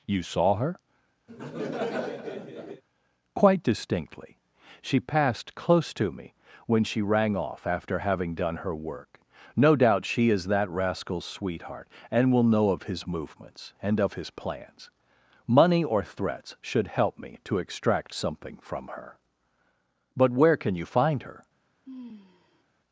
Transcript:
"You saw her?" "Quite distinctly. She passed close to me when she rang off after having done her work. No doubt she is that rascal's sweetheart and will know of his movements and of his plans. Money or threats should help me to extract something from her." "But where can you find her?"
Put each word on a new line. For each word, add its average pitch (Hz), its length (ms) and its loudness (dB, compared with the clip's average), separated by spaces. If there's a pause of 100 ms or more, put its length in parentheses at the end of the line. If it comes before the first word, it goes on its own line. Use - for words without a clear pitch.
"You 95 160 0
saw 92 320 2
her?" 143 240 -4 (2500)
"Quite 190 300 4
distinctly. - 760 -4 (440)
She - 180 0
passed 143 560 -2
close - 380 2
to 95 180 0
me - 220 -16 (320)
when 113 180 4
she 110 160 -2
rang 107 380 2
off - 280 -6
after 90 340 -2
having 90 360 -2
done 85 240 -2
her 90 160 -4
work. 78 460 -10 (340)
No 147 220 6
doubt 110 280 4
she 117 240 2
is 98 180 2
that 101 240 0
rascal's 90 560 -4
sweetheart - 640 -8 (220)
and 127 220 4
will 123 120 6
know 107 260 6
of 90 140 -2
his 92 220 -6
movements - 760 -10
and 104 200 0
of 98 140 0
his 85 160 -8
plans. - 600 -12 (560)
Money 165 380 6
or 107 180 2
threats - 600 -6
should 104 260 0
help - 300 0
me 64 260 -16
to 101 140 -2
extract 90 540 -2
something - 460 -8
from 65 300 -10
her." 60 300 -16 (1000)
"But 127 160 4
where 147 240 6
can 101 180 -2
you 82 120 -4
find 139 360 2
her?" - 220 -18 (1500)